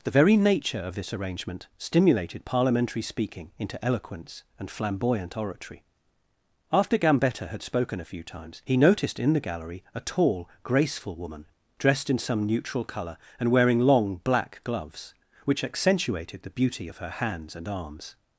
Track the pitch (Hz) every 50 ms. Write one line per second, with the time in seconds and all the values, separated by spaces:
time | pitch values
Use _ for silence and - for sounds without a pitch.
0 | _ 120 95 135 151 196 220 214 202 202 202 156 - - - 101 87 90 90 101
1 | 92 - - 95 98 95 90 - - - 90 90 - _ _ _ - - - 170
2 | 190 180 127 101 87 - - 120 - - - 123 127 131 120 120 123 113 - 113
3 | 104 - - - 110 - - 95 82 - _ - 113 98 - - - 123 127 104
4 | - - 101 82 82 - - - _ _ _ _ 95 95 - - 110 104 98 95
5 | 110 120 123 104 90 87 - 110 110 98 87 - - - 85 - _ _ _ _
6 | _ _ _ _ _ _ _ _ _ _ _ _ _ _ - 185 202 - 233 214
7 | - 160 151 123 135 127 - - 98 80 101 104 - - - 123 127 - 113 92
8 | 82 - - 85 82 - - 82 78 82 85 - _ - 131 127 139 170 208 -
9 | - - - - 117 139 160 147 - 92 85 85 82 82 87 92 _ _ _ 117
10 | - - - - 175 135 98 90 87 _ _ _ _ - 123 135 160 143 - -
11 | - 104 85 82 87 78 78 76 76 _ _ _ _ _ _ _ - 135 143 139
12 | - - 135 117 - - 120 107 107 104 110 120 - - - 127 113 - - 107
13 | 90 82 80 _ _ - - - 123 117 120 127 123 123 120 120 123 135 139 123
14 | 107 101 95 90 _ 127 127 117 - - - - _ 117 117 101 78 76 - -
15 | - - _ _ _ _ _ _ _ - 139 - - 127 - - - 185 196 180
16 | - - 104 82 85 - - 92 - 95 _ 123 127 123 - - 92 82 - -
17 | 92 82 - - 127 113 95 80 80 80 - 85 82 104 101 92 82 76 73 78
18 | - - - _ _ _ _